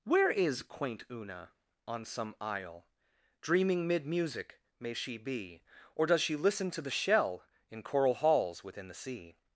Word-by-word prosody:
Where 385 +3 +6
is 150 -10 +1
quaint 125 -7 -6
Una? 100 -7 -11 0.4
On 115 -1 -6
some 110 -1 -6
isle, 95 -5 -6 0.5
Dreaming 175 +1 +3
'mid 170 -2 +2
music, 165 -2 -3 0.2
may 120 -1 -6
she 120 0 -4
be? 105 -8 -7 0.3
Or 160 - +2
does 170 -1 +6
she 155 - +2
listen 190 +4 +1
to 165 - -5
the 140 - -6
shell 190 - +3 0.3
In 110 -1 -12
coral 135 -2 +3
halls 150 - +3
within 95 0 -11
the 90 - -14
sea? 115 -11 -10
130 Hz, 165 wpm, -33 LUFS, 105-170 Hz, 0.5 s, Where